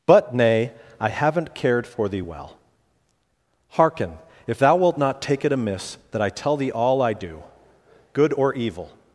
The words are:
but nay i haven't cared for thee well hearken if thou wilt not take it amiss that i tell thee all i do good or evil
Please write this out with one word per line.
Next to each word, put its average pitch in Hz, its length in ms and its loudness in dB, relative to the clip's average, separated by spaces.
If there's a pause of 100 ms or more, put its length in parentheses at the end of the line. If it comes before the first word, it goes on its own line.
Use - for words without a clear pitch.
but 185 280 6
nay 117 380 2 (280)
i 110 100 -2
haven't 156 460 -2
cared 120 320 0
for 104 220 -4
thee 95 120 -4
well 78 380 -14 (1120)
hearken 151 440 0 (340)
if 117 100 -4
thou 143 180 4
wilt 175 240 2
not 135 240 -2
take 139 220 -2
it 147 80 0
amiss 107 460 -4 (140)
that 107 100 -2
i 98 80 0
tell 147 260 -2
thee 139 160 -4
all 127 300 0
i 113 120 0
do 82 280 -12 (720)
good 143 220 2
or 135 180 0
evil 107 380 -6 (240)